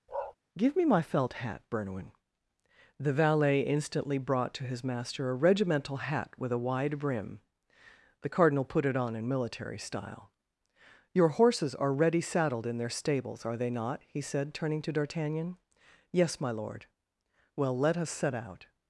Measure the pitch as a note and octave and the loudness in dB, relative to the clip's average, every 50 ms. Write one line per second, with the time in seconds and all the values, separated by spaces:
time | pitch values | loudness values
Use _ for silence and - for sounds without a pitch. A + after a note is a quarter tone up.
0 | _ _ - - - - - _ _ _ _ E3+ G#3+ C#4 D4 F#4 F4 D#4 A3 E3 | _ _ -8 -8 -8 -8 -14 _ _ _ _ 0 0 2 4 4 4 6 4 4
1 | D#3 - - D3+ C3 B2 - - - A2+ F2 - _ _ A#2+ A2 G#2 F#2+ F#2+ F#2+ | 4 2 0 0 0 0 -4 -8 -8 -8 -8 -10 _ _ -4 -4 -4 -4 -8 -10
2 | E2+ E2 _ _ _ _ _ _ _ _ _ _ _ _ _ _ - _ _ - | -10 -12 _ _ _ _ _ _ _ _ _ _ _ _ _ _ -20 _ _ -4
3 | C3+ D3 C3+ C#3 D#3+ D3+ D#3 D3+ D3 C#3+ C#3 C#3 C3 - C#3+ D3+ D3 - - D3+ | -2 0 2 4 4 4 4 4 4 4 4 2 2 2 0 0 -2 -2 -4 -4
4 | - C#3 C#3+ C3+ B2+ C3+ C3+ B2+ B2 A#2 - - C3 B2 B2+ A#2+ B2 C3 B2 A#2+ | -2 -2 -4 -4 0 0 0 0 0 -2 -6 -8 -8 -6 -6 -6 -4 -4 -4 -4
5 | A#2+ - - - C#3 B2+ B2+ B2+ D3 F3+ G3+ G3 G#3+ F3 D#3 C#3+ - - C#3 C#3 | -6 -8 -6 -6 -4 -4 0 4 6 6 6 6 4 2 2 0 0 -4 -8 -8
6 | - C3 D3+ B2+ F2 - - - C3 A#2+ A#2+ A#2+ A#2+ B2+ B2+ B2+ C#3 D3+ D3+ C#3+ | -4 -4 -4 -4 -4 -6 -8 -8 -4 -2 -2 -2 0 -2 -2 0 -2 -2 -4 -2
7 | C#3+ C#3+ B2+ A2 F#2 - G2+ G2 _ _ _ _ _ _ _ - - - - _ | -2 -2 -2 -2 -4 -8 -12 -16 _ _ _ _ _ _ _ -20 -20 -20 -20 _
8 | _ _ _ _ - C#3+ - - F3 D#3 C#3+ C#3 B2+ - - E3 C#3 C#3 B2 C3 | _ _ _ _ -8 -4 2 4 4 6 6 2 -2 0 0 0 2 2 0 0
9 | B2 A#2 A2+ A2 A2 A#2+ C#3 C3 B2 A2 - - G#2 G#2 A2+ - - - - G#2 | 0 -2 -4 -4 -4 -2 -2 -2 -2 -4 -6 -8 -10 -10 -8 -10 -10 -8 -8 -8
10 | G2 G2 F#2+ - G2+ _ _ _ _ _ _ _ _ _ _ _ - - - - | -8 -10 -14 -16 -18 _ _ _ _ _ _ _ _ _ _ _ -20 -20 -20 -20
11 | _ _ _ F#3 E3+ D#3+ D3 - A3+ A#3+ A#3 - E3 C3+ - - C#3 C#3 C#3 C3+ | _ _ _ 6 6 6 8 8 6 6 6 4 -2 -2 0 0 0 2 4 4
12 | D#3+ E3 D#3+ E3+ E3 - - F3+ D#3+ D3+ B2 A2+ A2+ A#2 A#2 A#2+ A#2 A#2 - - | 4 4 4 2 0 0 0 2 2 2 0 -2 -2 -4 -2 -2 -4 -4 -6 -4
13 | - D#3+ D3 C3 A#2 A#2 A2+ A#2+ - A2+ A#2 A2 B2 B2 A#2+ A#2+ A2+ A#2+ D3 - | -2 0 0 0 0 -4 -10 -6 -6 -6 -2 -2 -2 -2 -2 -2 -2 -4 -4 -6
14 | - _ _ D3 C#3 - - C#3+ C#3+ D3+ - - E3+ D#3 D#3 D#3 D3 - D3 D#3 | -10 _ _ -8 -6 -4 -4 -4 -4 -4 -6 -6 -4 -2 -2 -2 -4 -4 -2 -2
15 | D3 C#3+ - E3+ D#3 D3+ D#3 D#3+ E3 F3 F3+ _ _ _ _ _ _ - - _ | -2 -2 -4 -4 -4 -2 -2 -4 -4 -6 -10 _ _ _ _ _ _ -20 -20 _
16 | _ _ - F3+ F3 D3+ - - D3 B2+ A#2 G#2+ G#2+ A2+ A2+ A2 - _ _ _ | _ _ 2 2 2 2 2 -4 -4 -4 -2 -4 -6 -8 -10 -12 -16 _ _ _
17 | _ _ _ _ _ _ _ _ _ _ _ - C#3 C3 B2+ B2 C#3 D#3 E3+ F3 | _ _ _ _ _ _ _ _ _ _ _ -2 -2 0 0 2 2 0 2 0
18 | E3 - - - - D3 A#2+ A#2 - - F2 - - _ _ _ _ | -4 -6 -4 -2 -2 -2 -2 -4 -8 -10 -14 -16 -20 _ _ _ _